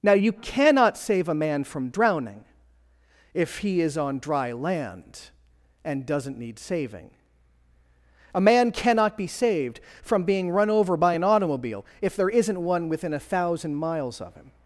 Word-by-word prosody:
Now 205 -1 +7
you 200 +3 +5
cannot 250 +2 +4
save 185 -5 -1
a 165 - 0
man 150 -2 -1
from 135 -2 -7
drowning 145 - 0 0.9
if 170 -3 -2
he 190 -4 0
is 160 -1 -2
on 140 -3 -3
dry 140 -4 -2
land 125 - -7 0.5
and 135 -2 -5
doesn't 140 -3 -5
need 115 -1 -12
saving. 140 - -7 1.2
A 180 - 0
man 235 +4 +6
cannot 220 -2 +2
be 195 -3 -5
saved 165 - -1 0.2
from 210 -5 0
being 185 -1 0
run 205 +3 +3
over 210 -4 +3
by 175 +1 +3
an 165 +1 -2
automobile 140 - +1 0.2
if 195 -1 -2
there 190 -2 +1
isn't 215 -4 +1
one 175 -1 -1
within 160 0 -4
a 145 - -3
thousand 170 -3 -3
miles 150 -5 -5
of - - -14
him. - - -25
170 Hz, 165 wpm, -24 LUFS, 145-205 Hz, 1.2 s, Now